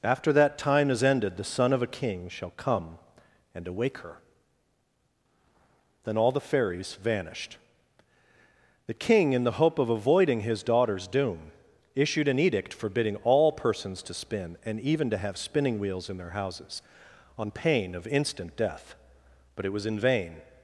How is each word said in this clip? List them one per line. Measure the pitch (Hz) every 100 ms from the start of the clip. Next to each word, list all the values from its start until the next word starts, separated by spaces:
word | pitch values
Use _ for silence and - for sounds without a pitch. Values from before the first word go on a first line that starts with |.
After | 107 127 160
that | 143 147 -
time | 147 143 143
is | 120
ended, | 135 135 101 87
the |
son | - - 123
of | 131
a | 120
King | - 123 92 90
shall | - 90
come | - - 95 82 82 _ _ _ _ _
and | - 87
awake | 92 127 -
her." | 85 80 _ _ _ _ _ _ _ _ _ _ _ _ _ _ _ _ _ _
Then | - 110
all | 117
the | 135
fairies | - 143 107 87 92 -
vanished. | 107 107 82 - - - _ _ _ _ _ _ _ _ _ _ _ _ -
The |
King, | - - 220 156
in | 127
the | 123 107
hope | 165 160
of | 120
avoiding | 113 107 180 175 117
his | 110 110
daughter's | - 117 120 95 92
doom, | 131 135 82 78 - _ _ _ 135
issued | 147 160 143
an | 131
edict | 175 104 -
forbidding | - 107 107 107 104
all | 117 139 156
persons | 151 120 104 98 92
to | -
spin, | 87 - 107 87 85
and | 113 110
even | 131 156 135
to | 101
have | 101 92
spinning | - 151 139 107
wheels | 101 92 90
in | 92
their | 85
houses, | 101 95 92 - - _ - - - _ -
on | 104
pain | - 165 139 92
of | 90 98
instant | 139 147 - 87 -
death. | 107 - - - - _ _ _ _
But | - 95
it |
was | 101 104
in | 107
vain. | 127 123 87 80 - -